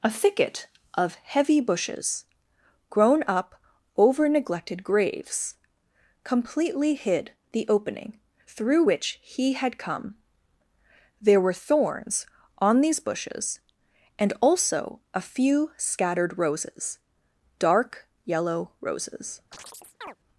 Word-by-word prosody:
A 220 - +4
thicket 405 - +1 0.3
of 180 -1 0
heavy 290 +1 +2
bushes 185 -8 -2 0.6
grown 240 +9 +5
up 185 -1 -1 0.4
over 300 +4 +6
neglected 180 - -1
graves 205 0 -1 0.7
completely 295 +4 0
hid 285 - -2 0.2
the 225 -2 -3
opening 215 +1 -1 0.3
through 285 +10 +2
which 415 +9 +1
he 270 - -1
had 260 -3 -3
come. 230 -4 -7 1.1
There 205 -2 +7
were 185 0 +2
thorns 225 0 0 0.3
on 215 +6 +5
these 310 +1 +3
bushes - - -5 0.6
and 205 -2 +2
also 355 +9 +3
a - - -2
few 285 +4 +1
scattered 175 -2 0
roses, 155 -3 -3 0.6
dark - - +2 0.2
yellow 170 0 -2
roses. - - -7
230 Hz, 100 wpm, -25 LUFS, 190-295 Hz, 1.1 s, There